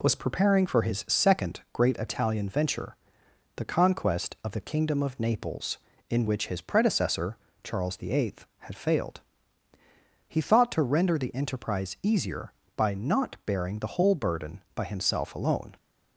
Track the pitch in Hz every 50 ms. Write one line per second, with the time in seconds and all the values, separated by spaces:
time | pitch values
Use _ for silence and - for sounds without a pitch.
0 | - - - - - 127 - - 196 202 196 190 190 - - 120 95 113 101 -
1 | - - - - - 196 185 - 101 90 - - - _ _ - 123 127 127 -
2 | 107 - - - 123 110 110 107 101 95 - 147 156 147 - - - - - _
3 | _ _ _ _ _ _ _ _ _ _ _ - 113 - - 170 180 190 180 -
4 | - 101 85 87 - - - _ - 107 - - - - - 151 156 151 147 143
5 | 143 135 - - 113 117 117 - - 85 78 - - - - - _ _ _ _
6 | _ _ 117 120 117 107 107 104 - - 92 85 - - - 214 240 214 - -
7 | 90 85 - - 85 95 113 _ _ _ _ _ - - - 101 90 92 - -
8 | 95 90 107 143 127 101 - - - _ _ _ - - - - - 160 165 131
9 | 64 - - - _ _ _ _ _ _ _ _ _ _ _ _ _ _ _ _
10 | _ _ _ _ _ _ - 160 - - 214 240 247 240 - 165 143 120 135 160
11 | 185 185 170 147 135 - - 131 143 - - 123 - - 104 95 98 - - _
12 | - 208 226 202 104 95 71 - - - _ _ _ _ _ - 113 104 98 98
13 | 107 135 190 269 269 - - - _ - 101 92 90 90 101 110 110 104 - -
14 | 185 202 196 143 - 92 82 80 76 78 85 95 _ _ _ - 101 85 104 95
15 | - - 110 82 73 - - 76 107 156 147 - - - 101 _ _ _ _ _
16 | _ _ _